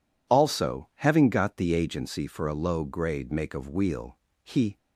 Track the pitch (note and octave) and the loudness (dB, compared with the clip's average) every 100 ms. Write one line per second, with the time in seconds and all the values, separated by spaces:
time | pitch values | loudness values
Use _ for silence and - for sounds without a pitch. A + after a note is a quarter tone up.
0 | _ _ _ B2+ D3+ - C#2 B1+ - _ | _ _ _ 4 4 0 -2 -4 -12 _
1 | C#3+ D#3+ C3+ G#2 G2+ - F2+ E2+ D#2+ D2+ | 2 6 6 4 0 0 0 2 0 -4
2 | B1+ - D2 - D2+ D2+ F2 E2 D2 D2+ | -6 -6 -8 -4 -4 -2 -2 -2 -4 -4
3 | E2 D2 B1+ D2+ D2+ D2 C2+ D#2+ G2 B1+ | -2 -4 -4 -4 -4 -8 -6 -2 -2 -2
4 | B1 _ _ _ - D3+ G#2+ - _ | -10 _ _ _ -4 -2 -2 -4 _